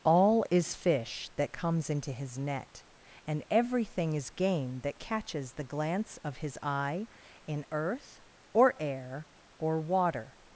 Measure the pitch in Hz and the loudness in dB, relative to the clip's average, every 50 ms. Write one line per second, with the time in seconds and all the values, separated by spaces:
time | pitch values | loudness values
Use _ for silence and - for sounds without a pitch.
0 | _ 160 165 180 190 208 226 226 - - 175 180 165 - - - - 180 156 123 | _ 6 6 8 8 8 6 4 4 4 4 4 4 2 -6 0 2 2 2 2
1 | 113 - - - - - - - 143 - - - - 170 165 165 151 - 147 147 | 0 -4 -8 -10 -10 -8 -2 -2 -2 -2 -2 -4 -2 0 0 0 0 0 -2 -2
2 | 135 147 127 117 139 131 120 131 139 143 139 131 - - - - - - - - | -2 -4 -6 -6 -8 -8 -6 -6 -4 -4 -4 -6 -8 -10 -18 -20 -20 -20 -20 -20
3 | - - - - - - 151 151 - - - 226 240 240 254 247 220 - - - | -20 -20 -20 -12 -6 -4 -4 -4 -2 2 2 2 4 4 0 -2 -2 -2 -2 -2
4 | 165 160 156 151 135 - - - 185 196 190 156 131 127 127 127 123 143 - - | 0 0 0 -2 -4 -6 -2 0 2 2 2 0 0 -2 -4 -4 -6 -6 -6 -6
5 | - - 220 214 - - - 147 135 120 - - 139 123 - 147 151 156 175 202 | -6 -4 -4 -4 -4 -4 -6 -6 -6 -6 -8 -10 -8 -6 -4 -2 -2 0 0 -2
6 | 220 - - - - 151 135 - - 147 - - - 147 143 139 143 139 151 185 | -2 -4 -10 -8 -8 -8 -6 -4 -6 -6 -6 -6 -4 -2 -2 -2 -2 -2 -4 -4
7 | 220 - - - - - - - - - 151 147 143 - 160 151 156 170 226 285 | -6 -10 -14 -20 -20 -20 -20 -16 -8 -6 -4 -4 -4 -4 -4 -2 -2 -2 -4 -4
8 | - - - - - - - - - - - 220 254 254 - - 156 147 135 131 | -8 -18 -20 -20 -20 -20 -20 -20 -20 0 4 6 6 6 4 0 -4 -4 -4 -6
9 | 127 127 131 147 151 - - - - - - - 156 160 160 160 156 156 180 190 | -8 -8 -10 -10 -10 -12 -20 -20 -20 -20 -10 -4 -2 0 0 0 0 0 0 2
10 | 180 175 151 123 110 139 - - - - - | 2 2 0 -2 -10 -10 -18 -20 -20 -20 -20